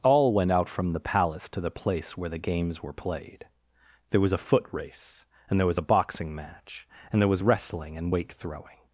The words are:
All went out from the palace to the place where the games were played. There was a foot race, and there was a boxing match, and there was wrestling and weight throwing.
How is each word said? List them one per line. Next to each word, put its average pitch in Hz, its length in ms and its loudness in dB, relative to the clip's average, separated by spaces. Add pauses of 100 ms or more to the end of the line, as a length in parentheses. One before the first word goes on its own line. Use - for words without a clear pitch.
All 135 300 6
went 92 180 4
out 90 160 4
from 90 260 -2
the 80 60 -2
palace 87 500 0
to - 120 -8
the 85 80 -2
place - 480 -4
where 87 120 -6
the 80 100 -6
games 85 420 -2
were 71 120 -10
played. - 520 -8 (640)
There 101 120 4
was 95 100 4
a 92 60 2
foot - 340 2
race, - 540 -12 (220)
and 98 120 2
there 92 80 4
was 85 100 2
a 80 120 -2
boxing 87 460 0
match, - 540 -16 (240)
and 113 100 4
there 101 60 4
was 92 160 2
wrestling 82 560 -2
and 87 160 -2
weight 87 220 -2
throwing. - 460 -14 (140)